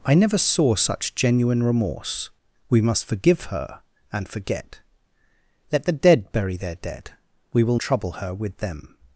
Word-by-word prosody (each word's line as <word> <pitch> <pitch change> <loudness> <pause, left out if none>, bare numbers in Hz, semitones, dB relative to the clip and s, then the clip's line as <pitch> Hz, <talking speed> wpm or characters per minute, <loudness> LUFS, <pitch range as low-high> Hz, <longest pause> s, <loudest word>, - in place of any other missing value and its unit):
I 135 - +4
never 205 +6 +5
saw 155 - +4
such - - 0
genuine 120 -1 +2
remorse. 120 -6 -2 0.4
We 115 -2 +5
must 115 -3 +1
forgive 135 - +2
her - - -8 0.3
and 105 -2 -5
forget. 105 -3 -8 0.9
Let 150 -2 0
the 175 - +2
dead 160 - +5
bury 95 -5 -2
their 90 -2 -7
dead. 85 - -11 0.4
We 120 - +4
will 120 +1 +1
trouble 90 -5 -2
her 95 -2 -8
with 100 0 -7
them." 90 -9 -9
115 Hz, 155 wpm, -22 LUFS, 95-130 Hz, 0.9 s, never